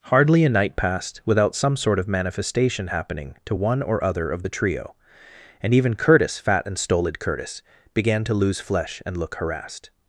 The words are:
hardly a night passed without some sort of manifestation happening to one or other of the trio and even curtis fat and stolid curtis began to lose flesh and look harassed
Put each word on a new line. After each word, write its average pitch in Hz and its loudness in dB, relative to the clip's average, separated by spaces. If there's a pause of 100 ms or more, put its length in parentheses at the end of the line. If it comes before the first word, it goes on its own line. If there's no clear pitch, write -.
hardly 151 6
a 151 4
night 101 2
passed - -4
without 104 4
some 139 0
sort 104 2
of 92 -4
manifestation 98 -2
happening 80 -6
to - -4
one 107 0
or 110 -2
other 85 -2
of 90 -6
the 95 -6
trio 87 -4 (680)
and 110 0
even 123 4
curtis - 4
fat 98 0
and 98 -6
stolid 87 0
curtis 65 -6 (320)
began 107 0
to 110 -2
lose 98 2
flesh - -4
and 92 -6
look 82 -6
harassed - -8 (180)